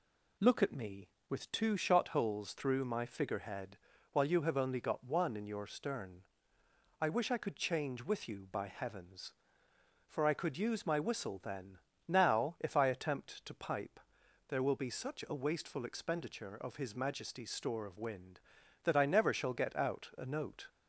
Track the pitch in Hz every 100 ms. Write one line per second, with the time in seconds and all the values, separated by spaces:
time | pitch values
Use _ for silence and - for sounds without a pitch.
0 | _ _ _ _ 208 247 - 139 110 98
1 | 95 _ _ 135 - - 220 202 - 180
2 | - 151 113 104 101 - 139 131 127 120
3 | 120 - 135 104 110 98 95 - _ -
4 | _ 147 143 175 151 135 131 127 120 107
5 | 123 160 170 107 104 104 101 - - 95
6 | 92 90 - _ _ _ _ _ _ _
7 | 156 165 151 240 - - - 165 143 123
8 | 127 208 - 98 95 104 98 - 123 101
9 | 87 95 - _ _ _ _ _ _ _
10 | _ - 151 143 170 139 226 220 175 151
11 | 175 233 117 98 110 98 95 95 _ _
12 | - 185 165 110 143 - 156 151 135 123
13 | - 139 - - - - - 117 - -
14 | - _ _ _ _ 135 135 139 127 -
15 | 262 - - 143 139 165 - 147 120 -
16 | - 170 117 - 101 107 127 131 127 120
17 | 135 131 131 - 110 - 135 113 104 90
18 | 113 98 92 90 _ - - _ - 147
19 | 139 190 180 113 131 127 131 - 135 -
20 | - - 131 151 120 - - _